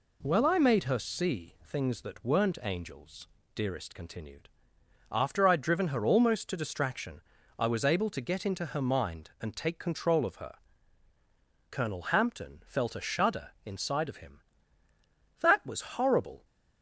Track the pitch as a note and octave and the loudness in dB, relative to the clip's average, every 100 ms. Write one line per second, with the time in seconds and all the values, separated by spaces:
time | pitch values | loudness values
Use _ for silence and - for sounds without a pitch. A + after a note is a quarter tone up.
0 | _ _ C3+ F3+ C#4+ F#4 C4+ G#3+ B2 B2 | _ _ 0 2 4 4 6 4 2 -2
1 | - - F3+ A2 E2+ - - D3 C3 A#2 | -2 -4 -2 -2 -6 -20 -8 -2 0 -2
2 | G2+ - A2+ D#3+ G#3 E3+ G#2+ F2+ D#2+ C#2+ | -6 -8 0 2 2 0 -4 -4 -6 -12
3 | D2 - - _ _ - G#2 E2 - - | -18 -20 -20 _ _ -4 -4 -4 -10 -12
4 | E2+ F2+ D2 C#2+ - _ _ _ _ _ | -12 -10 -12 -16 -20 _ _ _ _ _
5 | _ A2 C3+ - F#3+ E3+ C#3+ E3+ F3+ C3+ | _ -2 0 4 4 4 2 0 0 2
6 | G#2+ G3+ A#3+ A3 - E3+ D#3 - C3+ - | 4 6 6 2 -4 -6 -6 -2 -2 -2
7 | - D#2 _ _ _ - A#2 A#2 C#3 F3 | -12 -14 _ _ _ -2 0 2 2 2
8 | G#3+ - A#2+ F#3 G3+ F#3 E3 D3+ B2+ C3 | 0 -4 -4 -2 -2 -2 -4 -2 0 2
9 | G2+ E2 D#2 _ A2+ - - E3+ F3 D#3+ | 0 -4 -12 _ -8 -4 -4 -4 -6 -2
10 | E3+ E3 G#2+ - - - _ _ _ _ | 2 2 2 -4 -14 -14 _ _ _ _
11 | _ _ _ _ _ _ _ - A2+ F#2 | _ _ _ _ _ _ _ -4 -2 -2
12 | - F3+ F3+ - D2 D2 - - A#2+ - | 0 2 2 -4 -12 -14 -6 -2 -2 -4
13 | - - G#3 B2+ E2 _ - G2 - C#3+ | -6 0 0 0 -12 _ -12 -8 -4 -2
14 | D#3 G2 D2+ C#2 _ _ _ _ _ _ | -2 -8 -18 -20 _ _ _ _ _ _
15 | _ _ _ _ E4 - - - - - | _ _ _ _ 4 4 0 -8 -8 -2
16 | C4 G3+ E2 C2+ _ _ _ _ | 4 4 2 -14 _ _ _ _